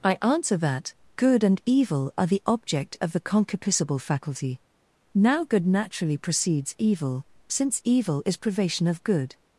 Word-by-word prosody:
I 190 -1 +3
answer 255 - +2
that, 155 -2 -3 0.2
Good 255 -3 +4
and 190 -2 +4
evil 175 - +2
are - - +2
the 195 +2 +1
object 220 -11 -1
of 185 -3 -2
the 180 - -1
concupiscible 190 -6 0
faculty. 135 -2 -5 0.5
Now 250 +11 +4
good 215 - +1
naturally 185 -5 0
precedes 155 -3 0
evil; 145 -11 -1 0.2
since 275 -1 0
evil 235 - +1
is 190 -3 0
privation 190 -6 -1
of 175 0 -3
good. 150 - -1
185 Hz, 150 wpm, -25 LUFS, 150-220 Hz, 0.5 s, Good